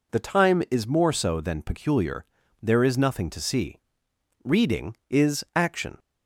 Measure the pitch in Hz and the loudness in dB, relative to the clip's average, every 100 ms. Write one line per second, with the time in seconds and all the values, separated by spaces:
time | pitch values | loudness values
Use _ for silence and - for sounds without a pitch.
0 | _ 113 - 196 190 180 - 127 110 160 | _ -6 0 2 4 4 0 -2 0 2
1 | 170 - 95 82 80 78 - - - 139 | 2 0 -2 -2 -4 -6 -6 -6 0 0
2 | 78 - - _ _ _ 107 117 131 123 | 0 -6 -14 _ _ _ 0 4 4 2
3 | 135 - 82 85 - 131 82 - _ _ | 0 0 -6 -6 -4 -2 -4 -10 _ _
4 | _ _ _ _ 120 190 220 80 76 - | _ _ _ _ 0 2 2 0 -4 -14
5 | _ 135 147 143 - 165 170 - - - | _ 2 2 0 -4 -2 -2 -4 -12 -12
6 | _ _ | _ _